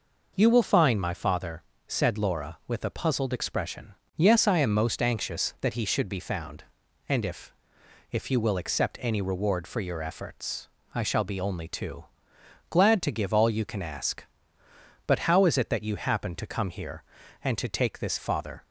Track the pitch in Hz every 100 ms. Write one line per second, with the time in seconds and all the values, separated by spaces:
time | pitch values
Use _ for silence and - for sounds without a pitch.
0 | _ _ _ - 226 240 - 190 151 107
1 | 87 - 101 90 87 80 _ _ _ -
2 | 131 107 104 82 73 73 - 117 104 -
3 | 165 143 135 123 - 104 85 - - -
4 | _ - 180 226 - 180 127 104 117 -
5 | 123 113 - 87 - - 127 117 - -
6 | 104 95 - 95 85 73 - _ _ _
7 | - 135 101 - - _ _ _ - -
8 | _ 117 - 127 110 92 - - 117 -
9 | 120 107 95 92 104 90 82 117 90 85
10 | 80 - - - - - - _ _ 123
11 | 104 123 98 95 98 90 82 - 85 71
12 | - _ _ _ - - _ 170 208 220
13 | - 113 95 107 113 110 107 104 85 71
14 | - - - _ _ _ _ - - _
15 | - 135 - 175 190 135 - 110 104 104
16 | - 110 98 85 101 - 98 - 78 -
17 | _ - - - 139 120 - - 123 -
18 | 101 - - 82 73 67 _